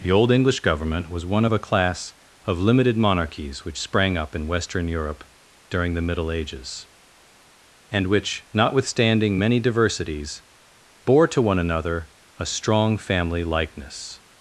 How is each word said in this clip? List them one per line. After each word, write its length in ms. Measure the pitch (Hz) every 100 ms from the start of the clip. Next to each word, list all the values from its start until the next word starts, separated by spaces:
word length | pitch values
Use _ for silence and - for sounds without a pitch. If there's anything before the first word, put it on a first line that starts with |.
The 80 | 92
old 200 | 98 120
English 300 | 127 131 123
government 500 | 92 78 80 85 80
was 160 | 87 87
one 180 | 104
of 80 | 113
a 80 | 107
class 540 | - 101 90 92 - - _ _
of 120 | - 87
limited 380 | 101 127 123
monarchies 680 | 113 107 92 78 - 73 67
which 160 | 85 76
sprang 360 | - 107 95 87
up 160 | 76
in 140 | 82 76
Western 400 | 87 - 95 85
Europe 380 | 82 76 76 - _ _ _ _
during 240 | 92 87
the 80 | 85
middle 300 | 85 85 80
ages, 560 | 82 78 65 - - - _ _ _ _ _ _ _ _ _ _
and 180 | 104 92
which, 380 | 101 85 - -
notwithstanding 880 | 104 120 135 - - 113 110 107 95
many 200 | 110 120
diversities, 840 | 123 113 107 - 85 76 73 - _ _ _ _ _ _ -
bore 200 | 139 165
to 120 | -
one 180 | 110 92
another 500 | 85 80 82 85 80 _ _ -
a 80 |
strong 540 | 80 - - 107 110 107
family 440 | - 92 85 85
likeness. 800 | 82 80 80 - 71 - - - _ _